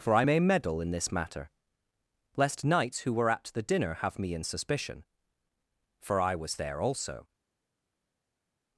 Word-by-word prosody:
for 110 - +3
I 115 +3 +7
may 145 +4 +6
meddle 175 - +3
in 85 +1 -3
this 85 0 -1
matter 70 +3 -5 0.9
lest 140 0 +2
Knights 150 -4 +2
who 125 - -1
were 115 0 +3
at 115 - -1
the 115 - -2
dinner 150 - 0
have 95 +1 -3
me 95 -4 -4
in 80 -1 -5
suspicion, - - -3 1.0
for 100 -1 0
I 90 0 +2
was 80 -2 -4
there - - -5
also. - - -3
110 Hz, 155 wpm, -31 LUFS, 85-140 Hz, 1.0 s, I